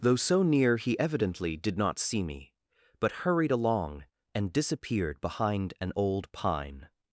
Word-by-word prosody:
Though 125 +1 +6
so 180 +10 +4
near 135 -9 +5
he 115 +1 -1
evidently 100 - 0
did 80 - -3
not - - 0
see 105 -4 0
me, 70 -5 -10 0.5
but - - +2
hurried 170 -4 +3
along 110 - 0 0.3
and 100 -3 -2
disappeared 110 - -1
behind 100 -4 -2
an 95 0 -4
old 100 -1 -1
pine. 70 -4 -4
100 Hz, 150 wpm, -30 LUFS, 85-125 Hz, 0.5 s, Though